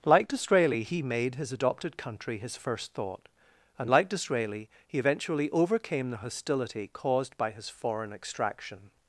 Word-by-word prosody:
Like - - +8
Disraeli 190 - +5
he 165 +9 -3
made 125 0 0
his 140 -2 -5
adopted 130 +5 -1
country 115 -1 -7
his - - -7
first - - -5
thought, - - -7 0.5
and - - -3
like 185 - +7
Disraeli 110 - -2 0.2
he 145 - -4
eventually 145 +3 +2
overcame 165 - +2
the 115 -3 -8
hostility 120 -5 -3
caused 130 0 0
by 110 - 0
his 110 -1 -10
foreign 110 -3 -4
extraction. 100 -1 -6
130 Hz, 150 wpm, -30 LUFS, 110-150 Hz, 0.5 s, Like